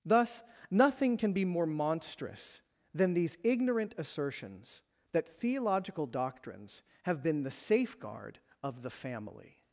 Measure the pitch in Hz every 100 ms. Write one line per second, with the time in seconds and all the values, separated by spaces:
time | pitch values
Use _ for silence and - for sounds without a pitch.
0 | 165 226 233 - - - - 190 277 269
1 | 262 233 214 190 185 175 165 151 151 160
2 | - - 127 104 - - _ _ _ 151
3 | 185 175 170 - 226 247 254 226 214 -
4 | 151 - 143 - 104 95 113 - _ _
5 | _ 165 - - 240 269 226 190 185 -
6 | 139 127 127 127 - 95 104 - _ _
7 | - 160 151 151 135 - - 226 254 -
8 | 107 110 107 - _ _ 139 123 120 -
9 | 135 117 104 101 120 _ _